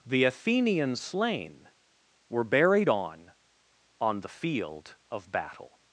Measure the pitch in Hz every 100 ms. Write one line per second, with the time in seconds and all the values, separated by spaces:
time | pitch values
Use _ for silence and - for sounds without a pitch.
0 | 117 131 127 - - 247 240 180 139 120
1 | - 185 233 165 78 71 - _ _ _
2 | _ _ _ 120 113 135 175 202 190 104
3 | 87 80 87 _ _ _ _ _ _ _
4 | 110 101 95 - 170 135 80 78 - -
5 | _ 110 95 98 76 - 50 _ _